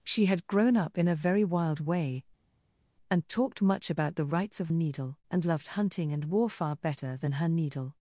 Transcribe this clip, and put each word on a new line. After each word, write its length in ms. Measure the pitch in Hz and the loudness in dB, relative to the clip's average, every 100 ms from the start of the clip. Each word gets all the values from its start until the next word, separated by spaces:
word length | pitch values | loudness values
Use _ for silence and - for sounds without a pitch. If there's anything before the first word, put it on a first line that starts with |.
She 220 | - - | -2 2
had 220 | 196 185 - | 4 2 0
grown 280 | 196 233 | 2 4
up 220 | 233 160 - | 4 2 0
in 100 | 175 | 0
a 80 | |
very 280 | 165 180 196 | 2 2 2
wild 360 | 202 175 165 151 | 2 0 0 -2
way, 440 | 151 175 143 127 - _ _ _ _ _ _ _ _ | -2 -2 -2 -6 -10 _ _ _ _ _ _ _ _
and 180 | 180 - | 0 0
talked 320 | - 262 - | 0 0 2
much 280 | 196 190 - | 2 2 -2
about 260 | 156 151 | -2 0
the 100 | 165 | 0
rights 340 | 143 170 190 - | 0 0 -2 -4
of 140 | 160 | -2
needle, 460 | 165 160 139 131 139 _ | 0 0 -2 -8 -8 _
and 140 | 180 | -2
loved 240 | 170 156 - | 0 -2 -2
hunting 440 | 208 202 - 156 | -2 -2 0 -2
and 120 | 147 | -2
war 240 | 151 196 226 | 0 0 0
far 280 | - 156 151 | -2 -4 -2
better 400 | 160 143 131 131 | -4 -4 -6 -4
than 160 | 147 | -2
her 160 | 139 165 | 0 0
needle. 460 | 165 151 135 131 - _ | 2 0 -4 -8 -12 _